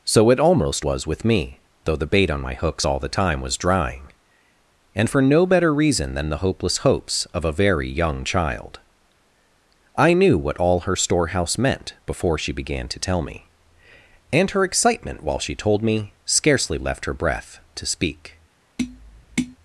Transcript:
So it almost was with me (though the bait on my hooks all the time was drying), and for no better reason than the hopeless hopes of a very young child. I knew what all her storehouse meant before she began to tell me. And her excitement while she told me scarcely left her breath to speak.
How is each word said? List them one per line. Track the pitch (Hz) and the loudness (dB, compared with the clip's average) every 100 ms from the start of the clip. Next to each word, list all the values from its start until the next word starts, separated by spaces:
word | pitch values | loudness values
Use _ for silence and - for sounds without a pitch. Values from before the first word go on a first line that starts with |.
So | - 117 110 | 2 4 6
it | 127 | 6
almost | 156 165 71 - | 4 4 2 -2
was | 71 67 76 | -2 -4 -4
with | 76 | -2
me | 113 110 67 - _ _ | 0 0 -2 -12 _ _
(though | - 76 | -4 -2
the | 76 | 2
bait | 101 90 | 2 2
on | 71 | 0
my | 65 | -6
hooks | 64 80 - | -4 -4 -2
all | 78 69 | -2 -2
the | 65 | -4
time | - 95 69 | -2 0 0
was | 65 - | -4 -4
drying), | 90 92 65 67 69 _ _ _ _ _ _ _ _ | 0 0 0 -6 -18 _ _ _ _ _ _ _ _
and | 101 113 | -2 0
for | 143 | 4
no | 135 151 180 | 4 4 4
better | 185 170 | 4 4
reason | 147 151 123 67 | 2 2 2 -2
than | 67 76 | -4 -4
the | 78 | 0
hopeless | 95 90 92 - | -2 0 -2 0
hopes | 139 85 - - - | 2 2 -2 -6 -4
of | 90 | -2
a | 80 | -2
very | 78 101 82 65 | 2 2 2 -2
young | 67 82 65 | -2 -2 -2
child. | 67 95 78 55 - - _ _ _ _ _ _ _ _ _ _ _ - | -2 -2 -2 -4 -12 -20 _ _ _ _ _ _ _ _ _ _ _ 2
I | 151 | 4
knew | 175 190 95 | 6 6 4
what | 69 - | 0 0
all | 87 90 | 2 2
her | 98 92 | 0 -2
storehouse | - 90 82 92 87 - | 0 0 2 0 -2 0
meant | 131 - - - - | -2 -2 -8 -14 -12
before | 76 90 76 | -4 -2 -2
she | - | -4
began | 69 69 69 60 | -6 -6 -6 -8
to | - | -8
tell | - 90 | -4 -2
me. | 64 50 _ _ _ _ _ - _ _ _ | -4 -10 _ _ _ _ _ -20 _ _ _
And | 156 190 | 0 2
her | 196 | 0
excitement | 185 - 240 233 - 64 | 0 2 2 0 -8 -8
while | 76 67 | -4 -4
she | - | -4
told | 73 104 104 | -4 0 0
me | 110 110 104 _ | 0 -2 -6 _
scarcely | - - 156 135 - 69 | -4 0 2 2 0 -4
left | 67 65 | -4 -6
her | - | -6
breath | 67 82 60 - - _ - | -2 -2 -4 -10 -20 _ -12
to | |
speak. | - - 85 - - _ _ _ _ - - - - - _ - 254 - | -8 -4 -4 -4 -18 _ _ _ _ -8 -8 -8 -20 -20 _ -6 -6 -10